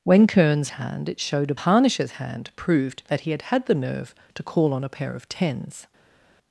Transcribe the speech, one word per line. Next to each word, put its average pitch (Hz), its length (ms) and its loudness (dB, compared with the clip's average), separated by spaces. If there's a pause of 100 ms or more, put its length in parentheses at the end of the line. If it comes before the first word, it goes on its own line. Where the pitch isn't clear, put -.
When 196 220 8
Kearns 151 460 2
hand 143 400 -8
it - 100 -10
showed 143 320 -4
a 139 40 -2
Harnish's 202 580 2
hand - 440 -12
proved 135 500 0
that 147 140 -2
he 160 100 -6
had 151 120 -4
had 254 240 -2
the 202 80 4
nerve 131 380 -4 (220)
to - 80 -10
call 156 300 0
on 131 100 -4
a 139 60 -8
pair 127 240 -8
of 123 160 -12
tens. - 580 -6 (640)